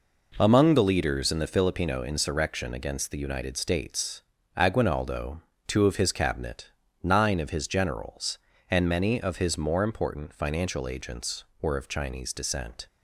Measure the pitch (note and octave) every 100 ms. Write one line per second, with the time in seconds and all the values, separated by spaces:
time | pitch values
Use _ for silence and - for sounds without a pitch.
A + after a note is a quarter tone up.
0 | _ _ _ - G#2 B2 D#3+ C#3 G2 F#2
1 | D#2 C#2 C2 D#2+ D2+ G2+ F#2 - E2+ C2
2 | B1 D2 - D2 D#2 - - B1 C#2+ C#2
3 | - D2 C#2 C2+ B1+ C2+ - E2+ - -
4 | - - _ _ _ - F#2 G#2+ A2 C2+
5 | C2 B1 A#1+ D#2 _ _ - G#2+ G2+ -
6 | F#2 - C#2+ A#1+ A#1+ - - _ _ _
7 | F2 G2 G#2+ F2+ D2 E2 C#2 F#2+ F2+ A#1
8 | G1+ - - - _ _ _ F#2 F2 F2
9 | G2+ A#2+ F#2+ F2 F2+ D#2 D2+ F2 G#2+ -
10 | D#2 - D2+ - D2 D#2 F2+ D2+ B1+ C2
11 | - A#1+ - - - _ E2 C#2 - -
12 | C2+ C2 B1+ - C#2+ C#2+ A#1 - - _